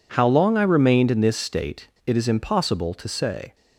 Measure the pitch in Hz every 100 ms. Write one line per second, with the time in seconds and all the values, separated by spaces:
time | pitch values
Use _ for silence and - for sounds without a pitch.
0 | _ - 123 135 196 220 202 165 131 123
1 | 127 113 110 110 - 82 73 - - _
2 | - 117 117 110 - 208 - 90 85 90
3 | 107 - 123 - - _ _